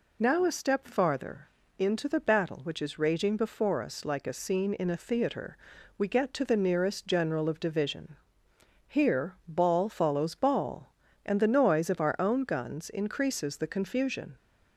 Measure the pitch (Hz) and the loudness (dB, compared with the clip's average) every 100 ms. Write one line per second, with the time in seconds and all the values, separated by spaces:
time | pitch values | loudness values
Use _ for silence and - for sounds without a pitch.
0 | _ _ 226 330 359 - - 269 - - | _ _ 2 4 2 0 -2 -2 -2 0
1 | 175 139 - - - _ _ - 190 220 | 2 0 -6 -12 -18 _ _ -2 0 0
2 | 285 320 - 214 175 - 143 160 147 - | 0 0 2 2 2 -6 -8 -6 -6 0
3 | 151 165 202 208 220 - 208 143 107 - | 0 2 0 0 -4 0 0 0 -4 -8
4 | 151 143 - - - 185 196 - 180 170 | -4 -4 -4 -8 -2 0 0 0 -2 -4
5 | - 240 196 - - - - - - - | -2 -2 -2 -4 -12 -16 -20 -20 -20 -6
6 | 196 247 269 - 269 220 185 175 185 - | 0 0 -2 -4 0 2 2 2 0 -2
7 | - 175 160 160 156 156 170 156 143 - | -2 0 2 0 -2 -2 -2 0 -2 -4
8 | - 151 _ _ _ _ _ _ _ 285 | -14 -20 _ _ _ _ _ _ _ 2
9 | 285 131 165 - - 160 175 170 208 - | 4 2 -2 -8 -6 2 4 4 0 0
10 | 160 143 160 - 269 254 139 - - _ | 2 2 -2 0 2 2 -2 -8 -16 _
11 | _ _ - 202 214 269 247 156 165 180 | _ _ -4 2 4 6 6 4 2 0
12 | 151 - 190 262 262 147 120 139 - - | 0 2 0 0 -2 -4 -4 -8 -8 -6
13 | 208 - 269 - 143 - 156 196 196 254 | -6 -2 -2 -2 -6 -4 -6 -4 -2 -2
14 | 262 - - 135 _ _ _ | -2 -4 -10 -18 _ _ _